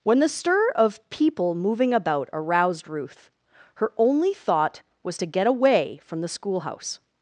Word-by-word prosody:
When 225 +4 +4
the 310 +2 +4
stir 370 +10 +2
of 220 -1 +3
people 305 - +1
moving 225 +8 0
about 155 - 0
aroused 175 +2 0
Ruth, 155 -1 -10 0.5
her 220 - -2
only 290 +12 +3
thought 155 - -1 0.2
was 180 -2 -6
to 185 - -4
get 185 +6 0
away 260 +1 +3
from 165 -1 -8
the 170 - -4
schoolhouse. 185 -1 -6
200 Hz, 160 wpm, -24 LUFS, 170-265 Hz, 0.5 s, When